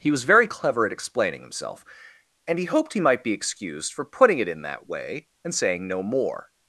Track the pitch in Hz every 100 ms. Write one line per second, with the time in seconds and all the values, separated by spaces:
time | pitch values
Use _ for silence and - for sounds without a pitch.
0 | 151 143 123 220 220 - 151 120 107 92
1 | - 123 95 67 62 - 57 - - -
2 | - _ _ _ - 170 180 311 311 214
3 | 156 123 117 98 - - 92 73 - -
4 | 135 - 247 156 90 80 73 71 - 80
5 | 64 139 _ _ 175 180 104 90 92 92
6 | 98 131 101 50 - _